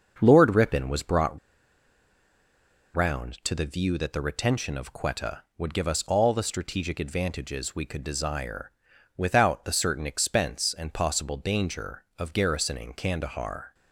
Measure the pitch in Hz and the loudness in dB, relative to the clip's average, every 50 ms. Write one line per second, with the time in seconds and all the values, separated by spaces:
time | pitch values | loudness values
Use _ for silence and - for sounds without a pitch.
0 | _ _ _ - 110 117 139 165 165 117 95 104 113 - - 71 65 65 71 73 | _ _ _ 4 8 10 10 10 10 8 6 4 4 4 2 -2 -2 -2 -4 -4
1 | - - 87 85 78 - - 78 _ _ _ _ _ _ _ _ _ _ _ _ | -2 2 2 2 2 2 -2 -8 _ _ _ _ _ _ _ _ _ _ _ _
2 | _ _ _ _ _ _ _ _ _ _ _ _ _ _ _ _ _ _ - 82 | _ _ _ _ _ _ _ _ _ _ _ _ _ _ _ _ _ _ 0 2
3 | 87 85 73 65 62 62 - - _ - 90 80 80 71 - 90 92 92 87 78 | 2 2 0 -2 -6 -8 -12 -10 _ -4 -2 -2 -2 -2 -2 -2 0 0 0 0
4 | 80 73 - 76 69 73 - - - 120 131 120 - - 73 65 64 - _ - | -2 -2 -2 -2 -4 -4 -4 0 0 0 0 0 -2 -6 -6 -6 -8 -10 _ -4
5 | - 69 67 - - - - - _ _ _ - 85 80 78 98 85 82 78 - | -4 -4 -2 -2 -6 -6 -8 -8 _ _ _ -6 -6 -2 -2 -2 0 0 -2 -2
6 | - - 92 101 110 120 113 113 101 - - 92 87 - - 95 85 87 85 - | -2 0 2 4 4 4 2 0 -4 -4 -6 -6 -8 -4 -4 -4 -4 -2 -4 -4
7 | 85 71 76 87 90 90 - - 67 - 69 67 64 - - 82 76 - - 76 | -6 -4 -2 -2 -2 -2 -4 -6 -8 -8 -8 -6 -6 -6 -6 -6 -8 -6 -8 -8
8 | 65 76 71 67 76 76 76 71 65 60 52 50 - - _ _ _ _ _ - | -8 -6 -6 -4 -4 -4 -4 -4 -6 -8 -10 -12 -12 -16 _ _ _ _ _ -20
9 | _ _ _ - 92 90 - 120 113 90 69 - _ - - - - 90 73 69 | _ _ _ -4 -2 4 4 6 6 4 2 -2 _ -4 -2 0 0 0 0 0
10 | 78 71 - - - - - 113 90 64 58 - - - - - 82 80 - - | -4 -6 -2 -2 -2 0 2 0 0 0 -4 -4 -4 -4 -4 -4 -10 -8 -4 -2
11 | 87 78 - - 78 69 76 69 - 98 104 104 98 85 - - 52 50 - - | -2 0 0 -2 -4 -4 -8 -4 -2 -2 0 0 0 -2 -4 -6 -10 -10 -12 -16
12 | _ _ _ - 85 82 - 104 98 90 78 73 - - 71 62 57 58 58 - | _ _ _ -10 -10 -4 0 0 2 2 2 0 -2 -4 -4 -6 -10 -12 -12 -4
13 | - 95 90 82 76 69 - 71 60 52 50 - - - _ _ _ _ | -2 -2 -2 -2 -4 -6 -6 -6 -6 -6 -8 -10 -12 -16 _ _ _ _